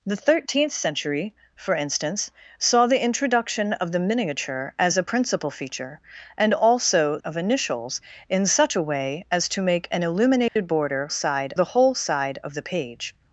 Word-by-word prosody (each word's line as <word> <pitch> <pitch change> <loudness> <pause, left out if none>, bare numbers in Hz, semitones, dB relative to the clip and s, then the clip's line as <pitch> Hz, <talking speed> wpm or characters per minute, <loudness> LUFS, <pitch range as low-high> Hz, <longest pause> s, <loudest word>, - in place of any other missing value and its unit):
The 205 +1 -3
Thirteenth 295 +4 +2
Century, 150 - -3 0.2
for 190 - -2
instance, 150 - -2 0.3
saw 240 0 +5
the 260 0 +3
introduction 235 -3 0
of 180 -5 -4
the 180 - 0
miniature 145 - -2
as 180 0 +3
a 185 - +2
principal 190 - -1
feature 135 +1 -9 0.4
and 215 0 +3
also 220 -10 +3
of 165 - -7
initials 170 - -2 0.3
in 190 +1 +1
such 295 +5 +4
a 185 - +1
way 145 +2 -4
as 175 -1 +2
to 195 - -2
make 175 -2 0
an 175 - -1
illuminated 225 +2 +2
border 145 -3 -1
side 140 -2 -2
the 180 -2 0
whole 260 +1 +5
side 140 - -2
of 145 - -10
the 145 - -6
page. 145 -10 -6
180 Hz, 160 wpm, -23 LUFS, 145-235 Hz, 0.4 s, saw